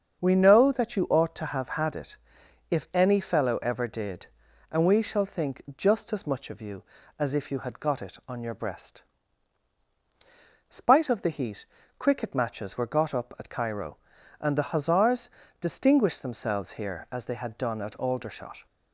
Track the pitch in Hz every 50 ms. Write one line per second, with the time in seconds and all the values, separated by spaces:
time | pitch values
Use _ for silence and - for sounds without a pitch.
0 | _ _ _ _ 180 185 185 185 190 196 202 226 262 277 269 - 233 - - 196
1 | 175 - - 160 165 165 _ - 160 143 - 135 127 - - 160 156 156 - 80
2 | - - - _ _ _ _ - - - _ _ _ _ 175 156 - _ - 180
3 | 185 196 202 202 190 - - 156 135 127 117 - - 120 120 120 123 113 - 113
4 | 107 101 90 90 - - _ _ _ _ _ _ _ _ - 160 165 180 202 220
5 | 214 - - 214 196 - - 175 156 139 131 - - - 135 - - 196 220 220
6 | - - 220 196 - 147 135 120 - - 101 - 107 104 101 92 - _ - -
7 | - - _ - 151 135 135 147 - - 139 131 - 127 117 - - 151 139 -
8 | 104 90 - - _ - 123 120 117 117 113 110 120 101 85 - - - _ -
9 | _ _ _ _ _ _ _ _ _ _ _ _ _ _ _ _ _ _ _ _
10 | _ _ _ _ - - - - - _ _ _ _ _ - - _ - 262 294
11 | 220 - 240 196 - 170 151 - 127 113 101 - - _ _ - - _ _ _
12 | - 277 277 - - - - 135 120 110 - - 107 95 - - 120 113 - 156
13 | 160 151 - 123 120 _ - - - - - - 120 113 107 104 87 76 73 _
14 | _ _ _ - - - - _ - 151 147 139 - - - 156 139 - 170 185
15 | 214 240 254 240 - - _ - - - _ _ - 170 - - - 262 285 285
16 | 233 170 - - - 127 113 - - 120 104 101 92 - - - 104 98 92 80
17 | - _ - 123 - - 120 113 123 113 110 - 131 117 113 110 101 107 - -
18 | 131 127 127 123 - 107 - - - - - - - _ _ _ _ _